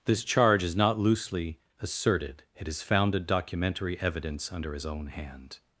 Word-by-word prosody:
This 115 0 +2
charge 110 -6 +5
is 85 -1 -3
not 105 +2 +4
loosely 95 -7 0 0.2
asserted; - - -1
it - - -12
is 80 -1 -5
founded 100 -2 +2
documentary 90 0 -2
evidence 80 -4 -4
under 80 -4 -7
his 75 0 -8
own 75 -1 -7
hand. 70 -2 -13
90 Hz, 155 wpm, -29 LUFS, 80-100 Hz, 0.2 s, charge